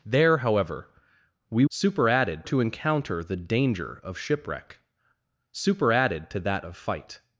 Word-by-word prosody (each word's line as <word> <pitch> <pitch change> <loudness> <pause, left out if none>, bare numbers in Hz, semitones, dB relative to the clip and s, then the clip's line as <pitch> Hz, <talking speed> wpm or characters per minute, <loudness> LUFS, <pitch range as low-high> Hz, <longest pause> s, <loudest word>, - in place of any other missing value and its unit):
There, 160 +8 +5
however, 105 - -1 0.6
we 120 +4 +5
superadded 125 - +2
to 135 - +1
encounter 115 - -1
the 95 +3 -5
danger 115 +1 -1
of 95 -1 -10
shipwreck, 150 0 -5 0.7
superadded 125 - +2
to 100 - -5
that 95 -1 -2
of 85 +1 -13
fight. - - -7
115 Hz, 120 wpm, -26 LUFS, 95-140 Hz, 0.7 s, There